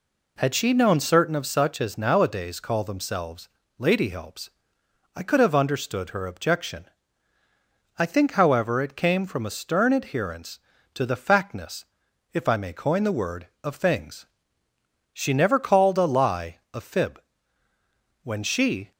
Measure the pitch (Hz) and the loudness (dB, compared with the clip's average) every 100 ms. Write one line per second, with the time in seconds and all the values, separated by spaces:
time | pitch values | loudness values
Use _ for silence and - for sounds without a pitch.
0 | _ _ _ - 131 - 233 254 233 160 | _ _ _ -4 -2 0 0 4 4 4
1 | - 165 156 151 135 - 147 - 113 101 | 4 4 4 -4 -2 0 0 -2 -6 -2
2 | 110 185 165 104 90 85 - 110 104 95 | 0 2 2 -2 -8 -10 -4 -4 -4 -8
3 | - 95 82 85 - _ _ - 131 226 | -6 -6 -6 -12 -20 _ _ -4 0 0
4 | 123 87 80 - - _ _ _ _ _ | 0 -6 -14 -16 -16 _ _ _ _ _
5 | _ - 185 277 226 143 139 143 - 101 | _ -14 -2 2 4 4 0 -2 -6 -6
6 | 90 101 92 85 156 170 - 80 - _ | -6 -8 -8 -6 -2 -2 -4 -12 -16 _
7 | _ _ _ _ _ _ _ _ _ - | _ _ _ _ _ _ _ _ _ -6
8 | 170 285 294 - 175 120 113 120 143 - | 0 2 2 4 6 6 2 -2 -4 -2
9 | 175 185 190 131 110 - - 170 240 269 | 0 0 -2 -6 -6 -8 -2 0 2 0
10 | - 127 95 82 85 - _ _ _ - | -2 -6 -6 -8 -14 -20 _ _ _ -6
11 | 123 123 - 202 190 95 80 - - _ | -4 -4 2 2 2 -12 -12 -16 -18 _
12 | _ _ _ 170 - 110 95 - 139 180 | _ _ _ -4 0 0 -2 -4 -2 0
13 | 208 160 87 87 82 _ 147 - 185 117 | 0 -2 -4 -6 -14 _ -10 -2 -2 -2
14 | 76 - - _ _ _ _ _ _ _ | -6 -18 -20 _ _ _ _ _ _ _
15 | _ - - 135 185 262 - 196 190 185 | _ -6 -2 2 4 2 4 4 6 4
16 | 175 131 127 87 85 - _ 120 - 190 | 2 2 2 0 -8 -14 _ -14 -4 -2
17 | 113 - _ _ _ _ _ _ _ _ | -2 -6 _ _ _ _ _ _ _ _
18 | _ _ 127 107 104 - 262 110 104 | _ _ -8 -6 -4 0 0 -2 -8